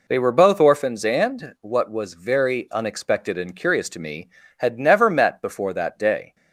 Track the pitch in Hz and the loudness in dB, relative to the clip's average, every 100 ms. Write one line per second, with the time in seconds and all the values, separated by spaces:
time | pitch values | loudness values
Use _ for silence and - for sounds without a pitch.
0 | _ 127 123 120 190 196 151 143 131 113 | _ -2 0 6 4 6 4 4 -2 -4
1 | 107 131 226 262 147 _ 107 120 107 110 | -2 0 -2 -4 -16 _ -4 -4 -2 -6
2 | 101 85 92 139 131 123 - 110 110 - | -8 -10 -2 0 0 -2 -6 -6 -6 -8
3 | - 104 - 90 90 87 170 151 - 90 | -2 -2 -2 -6 -8 -6 -2 -2 -4 -10
4 | 80 73 - _ _ _ 123 117 143 202 | -10 -12 -14 _ _ _ -4 0 2 4
5 | 226 156 110 - 101 - 98 90 82 - | 4 4 0 0 -12 -6 -6 -4 -6 -2
6 | 104 90 - _ _ | -2 -2 -6 _ _